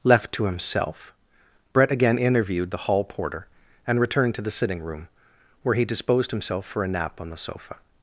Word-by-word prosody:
Left 120 -3 +6
to 110 - -1
himself, 90 -2 -1 0.6
Brett 135 +1 +6
again 125 -3 +4
interviewed 105 -8 +1
the - - -7
hall 100 0 +3
porter - - -8 0.4
and 120 0 +1
returned 120 0 +2
to - - -5
the 110 +1 -4
sitting 95 -4 -1
room, 80 +1 -10 0.5
where - - +2
he 120 - +3
disposed 125 +2 +1
himself 95 -3 -3
for 100 +1 -3
a - - -3
nap 85 -4 -4
on 80 - -10
the 80 - -12
sofa. - - -8
105 Hz, 185 wpm, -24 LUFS, 90-120 Hz, 0.6 s, Left